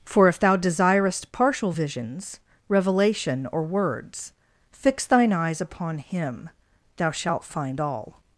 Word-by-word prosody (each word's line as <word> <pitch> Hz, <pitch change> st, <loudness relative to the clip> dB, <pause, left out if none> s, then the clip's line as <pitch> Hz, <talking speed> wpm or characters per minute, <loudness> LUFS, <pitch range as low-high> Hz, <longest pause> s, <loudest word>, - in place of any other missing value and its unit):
For 195 Hz, -3 st, +6 dB
if 175 Hz, -, +2 dB
thou 190 Hz, -2 st, +6 dB
desirest 185 Hz, +1 st, +2 dB
partial 250 Hz, -6 st, +1 dB
visions, 150 Hz, -, -6 dB, 0.3 s
revelation, 195 Hz, -, +1 dB
or 160 Hz, +1 st, -2 dB
words, 195 Hz, +5 st, -4 dB, 0.4 s
fix 270 Hz, -1 st, 0 dB
thine 240 Hz, -4 st, +5 dB
eyes 165 Hz, -2 st, -2 dB
upon 165 Hz, -3 st, -6 dB
Him, 155 Hz, -1 st, -7 dB, 0.5 s
thou 165 Hz, -3 st, 0 dB
shalt 170 Hz, +2 st, -3 dB
find 140 Hz, -4 st, -6 dB
all. 145 Hz, -8 st, -6 dB
180 Hz, 130 wpm, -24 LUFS, 155-195 Hz, 0.5 s, For